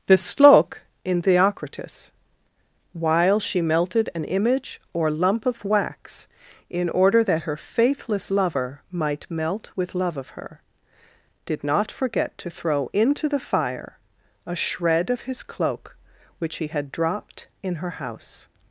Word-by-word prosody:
The 190 - +9
slok 280 +11 +7 0.3
in 180 -1 0
Theocritus, 190 +2 +1 0.8
while 170 +4 +3
she 195 -3 -1
melted 175 +7 +1
an 160 -2 -3
image 235 - -1
or 160 -2 +1
lump 185 +8 +1
of 245 -3 -2
wax 205 0 -2 0.4
in 175 0 -1
order 195 +6 +5
that 165 -7 0
her 150 - -3
faithless 230 - -1
lover 145 -9 -1
might 150 -5 -3
melt 165 +5 -4
with 180 -1 -3
love 180 -4 -2
of 135 - -8
her, - - -13 0.8
did 155 - -4
not 150 +9 +1
forget 255 -3 -2
to 175 - -7
throw 150 -6 -2
into 280 +8 +2
the 285 -1 0
fire - - -3 0.5
a 175 - -4
shred 170 +3 0
of 245 - -2
his 260 0 -6
cloak - - -4 0.4
which 165 -2 -4
he 160 - -4
had 145 -2 -5
dropped 165 +7 -4
in 185 -2 -3
her 175 0 -7
house. 115 -4 -9
180 Hz, 145 wpm, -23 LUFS, 160-210 Hz, 0.8 s, The